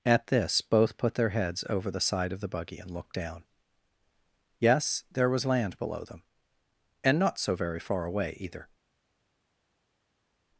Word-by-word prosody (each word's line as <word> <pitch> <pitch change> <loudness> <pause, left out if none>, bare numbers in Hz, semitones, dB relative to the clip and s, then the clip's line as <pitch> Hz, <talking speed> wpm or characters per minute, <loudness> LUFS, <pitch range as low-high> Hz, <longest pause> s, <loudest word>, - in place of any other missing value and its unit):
At 120 -1 +4
this - - +3
both 110 0 +3
put 120 -2 0
their 115 -2 +2
heads 95 -4 -2
over 100 -2 -2
the 95 - -5
side 90 0 +1
of 95 - -9
the 100 - -4
buggy 90 -3 -8
and 90 - -14
looked 85 0 -11
down. 85 -2 -7 1.2
Yes; 125 +6 +4
there 125 -1 +3
was 130 +1 0
land 125 -8 0
below - - -6
them; - - -17 0.8
and 135 +4 +5
not 195 - +1
so - - 0
very 85 -1 -4
far 90 0 -3
away, 85 - -3
either. - - -11
100 Hz, 160 wpm, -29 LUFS, 90-120 Hz, 1.2 s, and